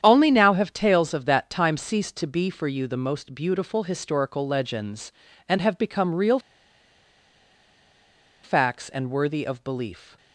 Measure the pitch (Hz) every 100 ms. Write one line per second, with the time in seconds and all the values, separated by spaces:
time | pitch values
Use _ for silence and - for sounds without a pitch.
0 | 208 262 311 254 202 185 202 - 214 180
1 | 160 156 123 135 - - 165 156 - 214
2 | 190 - 156 156 185 - 151 135 131 127
3 | 127 147 - 131 165 185 180 220 185 180
4 | - 147 135 143 139 139 127 113 104 107
5 | - _ _ _ - 190 208 180 220 -
6 | 185 170 208 254 _ _ _ _ _ _
7 | _ _ _ _ _ _ _ _ _ _
8 | _ _ _ _ _ 160 127 - - 139
9 | 127 135 143 151 139 127 - 131 113 85
10 | - _ _